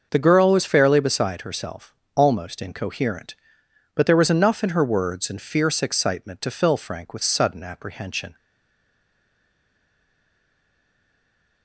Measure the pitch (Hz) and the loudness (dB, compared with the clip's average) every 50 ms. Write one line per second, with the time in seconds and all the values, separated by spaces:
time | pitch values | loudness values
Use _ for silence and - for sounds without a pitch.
0 | _ _ - 143 131 165 180 185 190 190 190 185 - - - 151 135 135 143 147 | _ _ -4 2 4 6 6 6 6 4 4 2 2 2 4 4 6 6 4 4
1 | 135 127 - - 117 95 90 85 - 95 90 - - 85 87 95 - _ _ _ | 2 0 -2 0 -2 -2 -2 -8 -10 -10 -10 -8 -10 -10 -12 -14 -18 _ _ _
2 | _ _ _ - 143 143 123 101 85 85 - - 95 92 - - 113 95 - - | _ _ _ 4 4 4 4 0 -4 -10 -12 -12 -12 -12 -8 -8 -8 -8 -4 -2
3 | 143 117 95 - - - - _ _ _ _ _ _ _ _ _ _ _ _ - | -2 -2 -2 -6 -12 -18 -20 _ _ _ _ _ _ _ _ _ _ _ _ 0
4 | 147 - 170 165 165 160 165 165 190 214 214 - - 190 165 170 151 123 110 98 | 2 4 4 4 4 4 4 4 2 2 0 0 -4 -2 0 0 0 2 0 0
5 | 92 90 90 92 - - 98 90 - - - 151 156 160 - - 143 127 - - | 0 -2 -4 -6 -8 -8 -8 -12 -12 -4 -2 0 0 0 -2 -2 -4 -4 -4 -2
6 | - 107 92 85 _ 101 90 - - 127 - - - 170 147 - - - 92 85 | -2 -2 -4 -4 _ -14 -14 -8 -8 -8 -2 0 0 0 0 0 -4 -10 -10 -10
7 | 85 - - 104 - - - - 127 98 82 82 87 90 87 _ - 104 - - | -10 -14 -10 -6 -4 -4 0 0 0 0 -2 -6 -14 -14 -14 _ -14 -14 -12 -10
8 | 104 92 - - - - 82 _ _ _ _ _ _ _ _ _ _ _ _ _ | -12 -8 -8 -10 -10 -10 -18 _ _ _ _ _ _ _ _ _ _ _ _ _
9 | _ _ _ _ _ _ _ _ _ _ _ _ _ _ _ _ _ _ _ _ | _ _ _ _ _ _ _ _ _ _ _ _ _ _ _ _ _ _ _ _
10 | _ _ _ _ _ _ _ _ _ _ _ _ _ _ _ _ _ _ _ _ | _ _ _ _ _ _ _ _ _ _ _ _ _ _ _ _ _ _ _ _
11 | _ _ _ _ _ _ _ _ _ _ _ _ | _ _ _ _ _ _ _ _ _ _ _ _